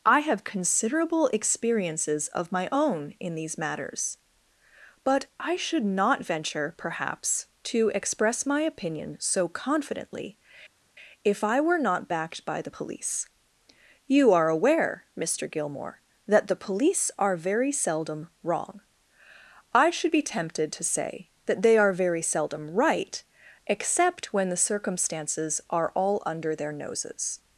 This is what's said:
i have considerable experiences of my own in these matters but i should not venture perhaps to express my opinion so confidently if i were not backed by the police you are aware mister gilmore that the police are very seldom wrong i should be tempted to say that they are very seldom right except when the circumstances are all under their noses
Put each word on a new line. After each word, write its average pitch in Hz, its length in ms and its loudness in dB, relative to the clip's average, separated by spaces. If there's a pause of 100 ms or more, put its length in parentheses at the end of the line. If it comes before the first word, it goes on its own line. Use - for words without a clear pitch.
i 240 160 6
have 226 220 0
considerable 311 840 0
experiences 180 1000 0
of 170 220 -4
my 185 200 -2
own 220 480 0
in 170 160 -6
these 160 240 -8
matters 147 580 -6 (880)
but 269 240 2 (120)
i 330 160 -2
should 330 300 -2
not 196 400 2
venture 156 500 -4
perhaps - 720 -4 (200)
to 220 240 2
express - 540 0
my 285 180 0
opinion 156 580 -6
so - 280 0
confidently - 920 -4 (840)
if 202 180 2
i 220 160 2
were 330 200 4
not 196 280 0
backed 165 380 -4
by 156 160 -4
the 160 100 -8
police - 580 -6 (800)
you 269 240 8
are 165 180 6
aware 240 560 2 (100)
mister - 320 -4
gilmore 143 540 -8 (260)
that 208 200 4
the - 140 0
police 240 560 0
are 196 180 2
very 202 360 0
seldom 160 580 -4 (140)
wrong 165 380 -4 (920)
i 285 160 8
should 330 220 0
be 311 100 4
tempted 165 520 -4
to - 100 -8
say - 480 -4 (160)
that 196 160 0
they 226 120 8
are 196 280 4
very 170 180 0
seldom 151 480 -2
right 220 540 0 (420)
except - 680 0
when 190 200 0
the 175 120 0
circumstances 160 960 -2 (120)
are 165 220 0
all 196 340 0
under 160 280 -4
their 151 180 -6
noses - 680 -8 (200)